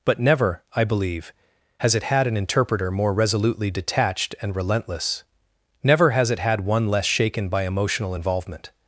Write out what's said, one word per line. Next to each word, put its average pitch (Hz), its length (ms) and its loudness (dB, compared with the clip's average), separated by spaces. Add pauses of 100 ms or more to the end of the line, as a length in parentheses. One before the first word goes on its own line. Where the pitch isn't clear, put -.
But 120 140 2
never, 120 440 2 (120)
I 117 80 2
believe, 98 500 -2 (460)
has 120 160 2
it 107 80 -2
had 135 240 2
an 110 100 -2
interpreter 98 540 0
more 101 220 0
resolutely 104 560 0
detached 98 720 -2
and 101 140 -4
relentless, 95 680 -4 (600)
never 151 280 6
has 120 200 2
it 107 80 -2
had 107 220 0
one 107 260 0
less 101 180 0
shaken 107 440 0
by 98 140 0
emotional 95 520 -2
involvement. 90 580 -4 (160)